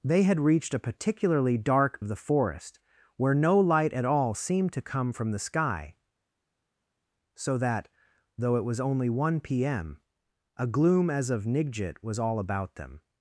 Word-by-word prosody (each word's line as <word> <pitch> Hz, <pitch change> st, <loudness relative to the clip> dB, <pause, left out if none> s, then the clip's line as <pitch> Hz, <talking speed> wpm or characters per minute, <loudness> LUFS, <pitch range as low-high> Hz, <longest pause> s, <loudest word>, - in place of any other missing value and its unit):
They 170 Hz, +8 st, +4 dB
had 195 Hz, -3 st, +4 dB
reached 155 Hz, +1 st, +3 dB
a -, -, 0 dB
particularly 150 Hz, -, 0 dB
dark 135 Hz, +3 st, +2 dB
of 105 Hz, -, -8 dB
the 110 Hz, -, -5 dB
forest 130 Hz, -, -2 dB, 0.4 s
where 135 Hz, +2 st, +2 dB
no 165 Hz, +7 st, +5 dB
light 155 Hz, -5 st, +4 dB
at 125 Hz, 0 st, -2 dB
all 135 Hz, -4 st, +2 dB
seemed 180 Hz, -, -1 dB
to 130 Hz, -, -5 dB
come 130 Hz, -2 st, -3 dB
from 110 Hz, -1 st, -4 dB
the 100 Hz, -, -4 dB
sky, 100 Hz, -, -3 dB, 1.4 s
so 135 Hz, -, -2 dB
that, 120 Hz, -5 st, -2 dB, 0.5 s
though 120 Hz, +1 st, +1 dB
it 120 Hz, -, 0 dB
was 120 Hz, 0 st, -3 dB
only 130 Hz, -1 st, 0 dB
one 155 Hz, +7 st, 0 dB
P 130 Hz, -3 st, -2 dB
M, 80 Hz, -, -5 dB, 0.6 s
a 125 Hz, -, -2 dB
gloom 170 Hz, +8 st, +4 dB
as 140 Hz, -3 st, -2 dB
of 115 Hz, -5 st, -2 dB
nigJit 115 Hz, -, -3 dB
was 110 Hz, +1 st, -5 dB
all 115 Hz, -1 st, -1 dB
about 95 Hz, -1 st, -5 dB
them. 75 Hz, +1 st, -15 dB
130 Hz, 175 wpm, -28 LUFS, 110-150 Hz, 1.4 s, no